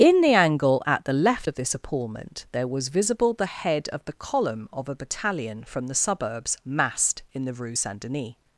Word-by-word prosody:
In 360 Hz, +2 st, +10 dB
the 300 Hz, -5 st, +7 dB
angle 150 Hz, -, +5 dB
at -, -, +2 dB
the 135 Hz, -, -1 dB
left 170 Hz, -, +3 dB
of 155 Hz, -, -2 dB
this 130 Hz, 0 st, -1 dB
epaulement, 125 Hz, -5 st, -7 dB
there 125 Hz, +1 st, -2 dB
was 130 Hz, 0 st, -3 dB
visible 230 Hz, -, +2 dB
the 200 Hz, -3 st, -2 dB
head 160 Hz, -5 st, -2 dB
of 150 Hz, 0 st, -9 dB
the 150 Hz, -, -9 dB
column 110 Hz, -, -3 dB
of 135 Hz, 0 st, -8 dB
a 140 Hz, -, -4 dB
battalion 130 Hz, -, -4 dB
from 130 Hz, -2 st, -7 dB
the 135 Hz, -, -8 dB
suburbs 125 Hz, -, 0 dB
massed 145 Hz, +4 st, +2 dB
in 135 Hz, -1 st, -5 dB
the 130 Hz, -, -5 dB
Rue 120 Hz, -1 st, -9 dB
Saint 100 Hz, -4 st, -2 dB
Denis. 120 Hz, +1 st, -7 dB
135 Hz, 205 wpm, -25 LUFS, 125-180 Hz, -, In